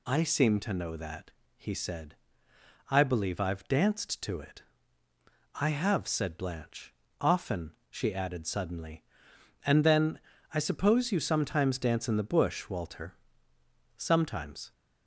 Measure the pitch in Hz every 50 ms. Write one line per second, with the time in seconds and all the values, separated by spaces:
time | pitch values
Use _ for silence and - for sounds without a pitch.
0 | _ - 127 156 165 - - - 135 110 107 101 - 117 98 90 87 82 82 78
1 | 78 78 76 80 - - _ _ _ _ _ _ - 110 98 - - - 87 80
2 | 78 76 - _ _ _ _ _ _ _ _ _ - - _ _ _ - 139 143
3 | 147 131 127 110 101 95 87 - 101 92 98 - - _ 135 139 185 214 202 -
4 | - - - - - - 92 78 - - - - - _ _ _ _ _ _ _
5 | _ _ _ _ _ - _ _ _ _ _ - 147 156 151 143 165 196 208 135
6 | 95 - - - 107 90 82 - 92 90 85 80 80 - - - - - _ _
7 | _ _ _ _ - 147 175 180 - - 110 90 82 78 - _ _ _ - -
8 | - 110 92 95 92 90 90 87 82 - - 107 92 82 87 82 80 80 80 -
9 | _ _ _ _ _ - - - - _ _ _ - 160 160 151 147 160 156 156
10 | 156 156 160 - _ - - _ _ _ - 156 - - 165 - 185 202 226 247
11 | 240 - 208 160 - - 165 151 147 - - 151 139 135 127 - - 120 117 113
12 | - - 110 104 104 - 170 170 123 - - - - - 98 90 85 - - -
13 | 82 92 - _ _ _ _ _ _ _ _ _ _ _ _ _ _ _ _ _
14 | - - 170 165 160 - - 92 - 73 - - - - _ _ _ _ _ _
15 | _